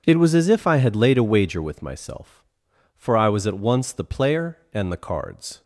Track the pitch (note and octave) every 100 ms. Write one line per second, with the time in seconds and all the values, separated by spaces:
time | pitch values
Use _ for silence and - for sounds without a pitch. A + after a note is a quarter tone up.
0 | - E3 E3+ E3 E3+ A3 F3 D3+ B2+ G#2
1 | A#2+ B2+ A2 G#2+ F#2 F2 D#2 D2+ D2+ C2+
2 | - - - _ _ _ _ _ _ _
3 | - A2+ G#2+ G#2 G2+ G2 G#2+ B2+ B2+ -
4 | F2 - C3+ D#3+ E3+ D#3+ _ G#2+ F#2+ F2
5 | - E2 - G1+ - -